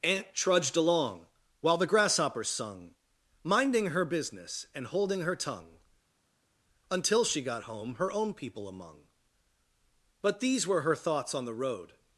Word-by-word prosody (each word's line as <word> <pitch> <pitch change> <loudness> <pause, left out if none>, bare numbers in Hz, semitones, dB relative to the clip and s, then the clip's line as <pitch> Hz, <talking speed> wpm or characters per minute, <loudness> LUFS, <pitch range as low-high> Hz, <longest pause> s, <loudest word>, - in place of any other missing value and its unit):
Ant 190 +3 +1
trudged 180 -8 +3
along, 160 - +2 0.3
while 165 +1 +4
the 185 +1 +2
grasshopper 210 +2 +4
sung, 95 -5 -5 0.5
Minding 225 +4 +3
her 180 0 0
business 135 - -5
and 135 -4 -9
holding 195 0 -1
her 180 +2 -1
tongue, 80 - -7 1.1
Until 205 +5 +4
she 155 -9 +1
got 120 -4 -5
home 110 +2 -10
her 185 +2 -1
own 210 0 -2
people 115 - -11
among; 85 -6 -17 1.2
But 205 0 0
these 255 -4 +2
were 190 -4 +2
her 160 +1 +2
thoughts 155 -2 -2
on 140 -4 -4
the 115 - -7
road. 130 +3 -6
165 Hz, 150 wpm, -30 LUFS, 115-195 Hz, 1.2 s, while